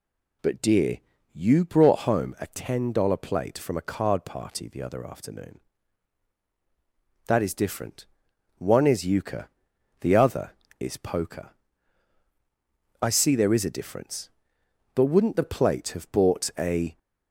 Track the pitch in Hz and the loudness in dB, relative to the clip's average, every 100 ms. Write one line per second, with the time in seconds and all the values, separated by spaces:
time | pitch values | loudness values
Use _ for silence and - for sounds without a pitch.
0 | _ _ _ _ 78 64 110 107 67 60 | _ _ _ _ -6 -2 2 2 2 -4
1 | _ _ _ 73 95 156 175 160 151 - | _ _ _ -4 2 2 4 6 6 4
2 | - 101 65 - - - - 123 123 113 | 0 -2 -2 -8 -12 -10 -6 -4 -2 0
3 | 98 92 - 90 58 - - 82 - - | 0 -2 -2 -6 -6 -12 -8 -8 -8 -4
4 | 107 98 - 67 58 - 57 67 64 64 | -2 -2 -4 -14 -12 -14 -12 -12 -12 -10
5 | 60 - - 52 50 - _ _ _ _ | -14 -16 -16 -16 -18 -20 _ _ _ _
6 | _ _ _ _ _ _ _ _ _ _ | _ _ _ _ _ _ _ _ _ _
7 | _ _ - 117 101 - 101 - 57 - | _ _ -2 0 0 -2 -6 -6 -14 -16
8 | - _ _ _ _ _ 90 120 147 113 | -20 _ _ _ _ _ 4 4 6 2
9 | 87 98 - - - _ _ _ _ _ | 2 0 0 -12 -12 _ _ _ _ _
10 | - 101 127 64 - _ _ _ 64 - | 4 6 4 2 -10 _ _ _ -10 -10
11 | - 87 82 - - _ _ _ _ _ | -6 -6 -6 -10 -18 _ _ _ _ _
12 | _ _ _ _ _ _ _ _ _ _ | _ _ _ _ _ _ _ _ _ _
13 | 117 - 156 131 101 113 98 - - - | -2 0 2 4 4 2 0 -8 -12 -14
14 | - - - _ _ _ _ _ _ - | -12 -14 -14 _ _ _ _ _ _ 0
15 | 135 175 220 - - - 117 69 - 87 | 4 4 2 -2 -6 0 0 0 -6 -12
16 | - 104 92 - - - 87 87 82 _ | -2 4 4 2 -4 -4 -2 -2 -2 _
17 | _ _ _ | _ _ _